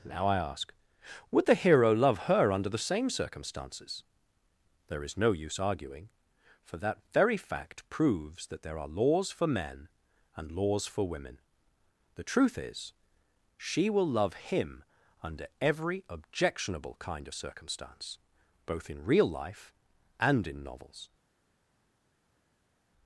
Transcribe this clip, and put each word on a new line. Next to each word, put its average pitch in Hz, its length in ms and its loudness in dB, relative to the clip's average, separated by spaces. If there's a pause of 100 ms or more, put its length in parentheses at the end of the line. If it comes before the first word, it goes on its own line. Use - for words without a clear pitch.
Now 90 240 -2
I 98 100 4
ask 76 360 -6 (580)
would 359 140 4
the 262 100 8
hero 131 380 8
love 117 360 4
her 170 220 6
under 98 180 0
the 107 80 -2
same 233 320 -2
circumstances? - 960 -8 (840)
There 73 160 -6
is 71 140 -8
no 110 140 4
use 78 280 -4
arguing, 92 500 -4 (540)
for - 140 -12
that 104 220 -4 (140)
very 208 240 4
fact - 520 -8
proves 85 580 0
that - 140 -10
there 80 160 -6
are 73 100 -6
laws 135 440 2
for - 160 -2
men 78 420 -4 (460)
and 78 160 -8
laws 101 360 0
for 101 200 -2
women. 69 320 -10 (760)
The - 80 -10
truth - 340 2
is - 360 -10 (640)
she - 320 0
will 202 180 2
love 107 260 2
him 78 500 -4 (400)
under 78 240 -8 (120)
every 160 500 0
objectionable 80 880 -2
kind 78 300 -8
of 69 80 -14
circumstance, - 840 -12 (480)
both 82 240 -6
in 71 140 -12
real 147 240 6
life 78 440 -10 (460)
and 127 280 4
in 71 160 -8
novels. - 460 -14 (2000)